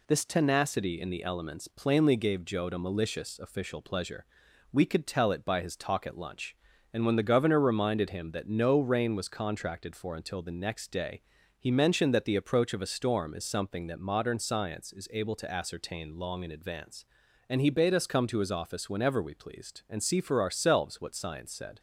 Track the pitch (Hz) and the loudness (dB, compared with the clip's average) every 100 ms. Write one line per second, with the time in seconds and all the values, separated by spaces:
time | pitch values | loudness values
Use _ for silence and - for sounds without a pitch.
0 | _ 151 - 170 143 139 143 - 98 85 | _ 0 2 2 4 4 2 0 -2 -2
1 | 92 90 90 90 80 76 - - 139 143 | -4 -4 -4 -4 -6 -10 -14 -4 2 6
2 | 151 120 107 95 85 95 87 90 90 104 | 6 6 2 0 -2 -4 -2 -2 -2 0
3 | 110 - 69 - 87 98 92 80 - 92 | 0 -2 -8 -12 -10 -8 -8 -10 -4 -4
4 | 87 - _ _ _ _ _ 131 170 180 | -4 -10 _ _ _ _ _ 2 4 2
5 | - 147 113 82 - 92 90 - - 98 | 0 2 2 2 0 -2 -2 -8 -2 -2
6 | - - 78 - - - _ _ _ 117 | -4 -10 -12 -10 -14 -14 _ _ _ 0
7 | 113 113 107 120 160 156 135 110 104 107 | 2 4 6 6 6 6 4 4 2 2
8 | 95 92 82 80 - 110 120 143 127 123 | 0 -2 -8 -8 -2 2 4 4 4 2
9 | 117 104 - - 107 107 87 82 90 - | 2 0 -4 -4 -4 -2 -4 -6 -10 -10
10 | 92 82 - 95 85 85 101 113 - 95 | -8 -8 -6 -8 -6 -4 -4 -6 -6 -4
11 | 80 - _ _ _ _ 127 123 156 180 | -4 -8 _ _ _ _ 2 6 6 4
12 | 156 120 - 101 - 123 120 101 92 - | 4 4 2 0 2 0 2 -2 -6 -2
13 | 127 113 80 80 - 107 98 90 85 85 | 0 0 -2 -8 -4 -4 -4 -6 -8 -6
14 | 95 104 117 117 - 110 95 80 - 98 | -2 0 0 -2 -2 -2 -2 -6 -12 -14
15 | - 110 110 107 - 90 - 85 - 85 | -6 -4 -2 -4 -4 -6 -6 -8 -8 -8
16 | 80 80 90 90 85 76 87 82 - - | -8 -8 -6 -4 -6 -8 -8 -10 -12 -18
17 | - _ _ _ _ 131 143 139 175 185 | -20 _ _ _ _ 2 2 4 4 2
18 | - 135 123 113 98 90 82 90 - 101 | 2 2 2 0 0 -2 -4 -8 -6 0
19 | 131 127 76 73 - - - - _ 107 | 2 2 -4 -10 -16 -14 -16 -18 _ -4
20 | - 180 - 127 95 - 165 131 73 - | 0 0 2 2 2 2 4 4 2 -8
21 | 85 - 92 71 60 - - - | -10 -8 -8 -8 -12 -12 -12 -12